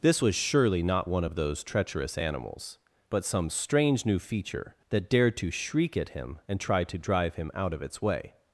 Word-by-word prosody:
This 165 -3 +5
was 110 -6 +4
surely 110 - +4
not 90 +1 +1
one 90 -1 0
of 85 0 -3
those 75 -3 -2
treacherous - - -2
animals, 75 -6 -5 0.3
but - - -1
some 85 -3 0
strange 145 - +3
new 100 -4 +3
feature 100 +1 -6
that 100 -5 0
dared 120 -3 +5
to 90 -4 -3
shriek 160 - 0
at - - -2
him - - -10
and 100 -1 -2
try 95 -2 +1
to 90 +1 -8
drive 90 -1 0
him 80 -2 -6
out 95 -2 -2
of 75 - -6
its 70 - -9
way. - - -2
95 Hz, 205 wpm, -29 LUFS, 85-110 Hz, 0.3 s, This